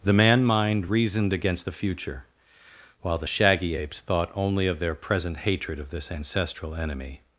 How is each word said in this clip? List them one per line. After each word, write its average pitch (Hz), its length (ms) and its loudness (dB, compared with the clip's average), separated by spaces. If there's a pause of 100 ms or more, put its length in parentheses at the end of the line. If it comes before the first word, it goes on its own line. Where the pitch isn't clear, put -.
The 98 100 4
man 113 300 6
mind 107 440 2
reasoned 104 480 2
against 90 340 -2
the 92 60 -4
future, 82 560 -6 (720)
while 85 160 -2
the 76 100 -6
shaggy 92 520 4
apes 76 240 -8
thought 87 340 0
only 98 320 0
of 85 140 -2
their 85 140 -2
present 87 440 -2
hatred 90 400 -2
of 73 120 -10
this 82 200 -8
ancestral 80 640 -4
enemy. 69 460 -6 (180)